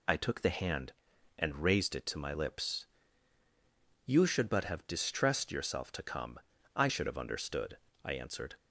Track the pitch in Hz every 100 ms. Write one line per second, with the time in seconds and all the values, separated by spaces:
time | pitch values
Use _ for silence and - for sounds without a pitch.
0 | - 82 - - 92 - 92 76 64 -
1 | _ _ _ - 80 71 85 101 - 67
2 | - 78 71 73 76 - - - - _
3 | _ _ _ _ _ _ _ _ _ _
4 | - 139 180 - 113 101 - 85 - 87
5 | - - 135 139 - 71 - 67 62 -
6 | - - 60 60 _ _ _ - 139 -
7 | 73 65 60 58 - 69 50 - _ _
8 | - 67 62 - 62 - _